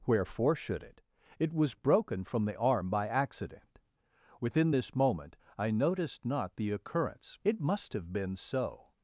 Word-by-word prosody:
"Wherefore - - +3
should - - -5
it? - - -21 0.4
It 160 +1 +1
was 155 -6 +2
broken 140 - +3
from 110 +1 0
the 105 - -3
arm 115 -6 +3
by 105 +1 +1
accident 135 +5 -3 0.6
within 160 +7 +3
this 135 -3 +1
moment. 110 - +2 0.2
I 105 +2 0
noticed 160 +7 0
not 140 +4 -2
the 105 -2 -2
occurrence, 155 - -3
it 215 +2 +2
must 190 +8 -1
have 90 -4 -5
been 95 -1 -2
so." - - -4
125 Hz, 160 wpm, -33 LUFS, 105-155 Hz, 0.6 s, Wherefore